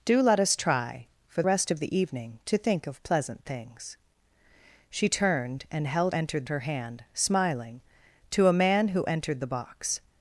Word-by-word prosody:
Do 235 +3 +5
let 220 -5 +6
us 195 -2 +5
try, 125 -5 -1 0.2
for 170 - -1
rest 190 +1 +3
of 170 -3 -2
the 155 +4 -2
evening, 125 -11 -3
to 210 - +2
think 200 -8 -1
of 140 -2 -10
pleasant 160 -6 -2
things." 120 -5 -11 0.9
She 210 - +1
turned 140 -11 0
and 155 -1 -4
held 170 +6 0
entered 155 -5 -3
her 145 -1 -3
hand, 120 -4 -6
smiling, 145 - 0 0.5
to 195 -2 +5
a 180 - +8
man 195 +4 +4
who 185 -2 0
entered 155 -4 -3
the 135 -1 -6
box. 125 -3 -3
155 Hz, 170 wpm, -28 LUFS, 130-185 Hz, 0.9 s, a